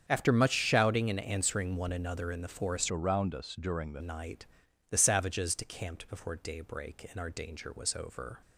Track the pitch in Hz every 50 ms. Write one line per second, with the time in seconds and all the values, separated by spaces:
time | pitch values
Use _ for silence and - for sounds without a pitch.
0 | _ - 143 - - 147 123 117 127 131 - - - - 139 117 110 110 110 117
1 | 113 110 101 95 - - 101 98 95 - - 104 92 90 92 87 90 87 90 87
2 | 87 87 87 85 87 85 87 85 85 87 - - 104 92 90 87 - - 95 82
3 | 82 92 95 101 98 92 78 67 - - - - 82 92 87 82 78 76 73 69
4 | 82 85 80 80 82 82 - - - - - - _ _ _ _ _ _ - 98
5 | - - 104 95 90 95 - 101 90 87 - - - - - - 92 87 85 -
6 | - - - - - 85 82 82 - - 78 82 76 - 80 78 73 73 - -
7 | - - - 92 85 82 80 - 78 82 80 76 - - - - - - - 82
8 | 82 82 - - 62 - - - - _ _